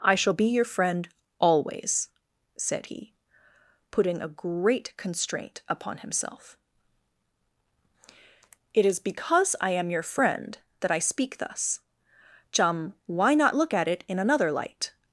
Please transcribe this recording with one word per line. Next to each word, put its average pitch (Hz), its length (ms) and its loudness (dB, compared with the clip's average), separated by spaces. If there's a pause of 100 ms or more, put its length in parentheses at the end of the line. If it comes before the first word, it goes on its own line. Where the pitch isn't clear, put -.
"I 190 140 4
shall 190 180 2
be 208 120 2
your 233 200 2
friend 180 420 -2 (320)
always," - 680 2 (480)
said - 300 -6
he, - 300 -14 (760)
putting 180 300 2
a 160 80 -8
great 175 680 -2
constraint - 720 -8
upon - 320 -6
himself. - 580 -8 (2250)
"It 208 120 4
is 190 140 2
because 339 600 0
I 185 100 0
am 175 200 -2
your 170 120 -2
friend - 540 -2 (240)
that 175 100 -2
I 165 80 2
speak - 400 -2
thus; - 420 -6 (680)
chum 170 440 0 (120)
why 196 280 2
not 302 220 4
look 311 160 0
at 170 160 0
it 175 180 -4
in 185 120 -4
another 196 340 2
light? - 400 -6 (200)